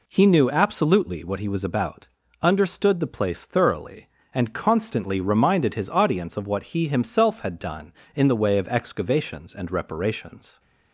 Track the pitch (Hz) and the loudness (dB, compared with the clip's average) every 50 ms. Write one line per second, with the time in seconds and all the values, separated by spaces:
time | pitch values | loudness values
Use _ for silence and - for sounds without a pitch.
0 | _ _ - - 196 202 180 156 135 120 131 156 196 208 - - - 151 180 214 | _ _ 2 4 6 6 8 6 6 4 4 2 0 0 2 0 2 4 4 2
1 | 180 - 90 78 80 85 95 90 107 101 98 95 95 90 82 104 92 78 - - | 2 -2 -6 -8 -4 -6 -6 -4 -4 -4 -4 -2 -2 -2 -2 -2 -2 -2 -6 -12
2 | - _ _ _ _ _ _ _ - 170 196 190 202 180 - - - 202 196 170 | -20 _ _ _ _ _ _ _ 2 2 2 2 0 -2 -2 0 0 0 2 2
3 | 165 135 - - 104 92 85 - - _ - 185 185 131 85 76 - - - 107 | -2 -6 -2 -4 -2 -2 -2 -6 -10 _ 0 2 2 2 2 -2 -8 -14 -16 -18
4 | - _ _ _ _ _ - 131 123 113 - - - 208 233 226 220 - - 120 | -20 _ _ _ _ _ -2 -2 -2 -2 -2 -2 0 2 2 2 0 -2 -4 -4
5 | 92 95 98 95 92 98 104 110 127 165 196 185 135 107 - 113 95 - - 180 | -2 0 -2 -2 0 2 2 4 4 4 2 2 0 0 -2 -4 -8 -2 0 0
6 | 208 185 117 90 85 82 - - 98 101 101 101 - - - 165 165 151 143 123 | 0 2 0 -2 -4 -6 -6 -8 -4 -2 -4 -4 -4 -6 -4 -4 -2 0 0 -2
7 | 117 - - 220 226 220 220 - - 98 87 80 - 87 78 78 76 - _ - | -2 0 2 2 2 2 0 -2 -8 -8 -6 -6 -8 -8 -8 -10 -14 -18 _ -20
8 | - _ _ 143 139 139 127 107 107 104 101 101 95 - - 120 - - - - | -20 _ _ 0 2 2 4 2 2 2 2 2 0 0 -2 -4 -4 -4 -8 -6
9 | 95 117 131 156 - - - - 85 87 - - 90 82 92 87 82 - 80 78 | -2 0 0 -2 -2 -4 -12 -14 -14 -14 -10 -8 -6 -4 -4 -4 -4 -4 -6 -2
10 | 92 110 110 - - - - - - - - _ _ _ _ _ _ _ | -2 -2 -4 -4 -12 -16 -20 -20 -20 -20 -20 _ _ _ _ _ _ _